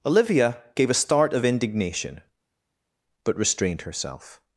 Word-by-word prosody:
Olivia 125 - +3
gave 130 0 +2
a 125 - +2
start 150 +3 +3
of 125 -1 0
indignation, 110 -7 -2 1.0
but - - 0
restrained 90 -4 0
herself. - - -9
125 Hz, 120 wpm, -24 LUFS, 110-135 Hz, 1.0 s, Olivia